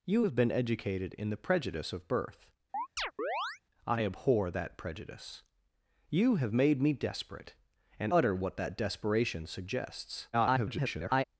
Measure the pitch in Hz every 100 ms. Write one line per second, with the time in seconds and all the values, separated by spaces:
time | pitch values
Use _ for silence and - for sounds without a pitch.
0 | - 220 214 120 120 123 120 117 - 95
1 | 92 - 107 107 - 180 92 82 - 90
2 | - 120 - - - _ _ 831 1017 -
3 | - - 508 302 415 - _ _ - 117
4 | 104 95 - 113 90 90 87 - 90 80
5 | - - - - _ _ _ _ _ _
6 | _ 156 247 202 117 117 143 143 143 135
7 | 104 - - - - - _ _ _ -
8 | 107 175 123 95 95 - 85 95 104 -
9 | 107 107 117 82 80 - 92 127 - -
10 | - - - 233 - 127 107 - 131 -
11 | - 131 135